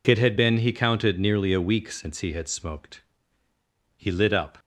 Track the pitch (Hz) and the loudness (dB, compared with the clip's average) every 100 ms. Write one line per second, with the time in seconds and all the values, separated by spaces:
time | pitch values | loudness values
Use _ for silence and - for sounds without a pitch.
0 | - 117 123 104 117 113 120 117 120 113 | 4 4 4 4 2 2 0 0 0 2
1 | 110 92 101 104 98 95 87 110 110 - | 0 0 0 0 2 0 2 -2 -2 -12
2 | 92 - 90 80 80 - 85 78 - - | -12 -8 -6 -6 -8 -10 -10 -12 -16 -20
3 | _ _ _ _ _ _ _ _ _ _ | _ _ _ _ _ _ _ _ _ _
4 | 104 90 104 101 73 - | -6 0 2 0 -4 -14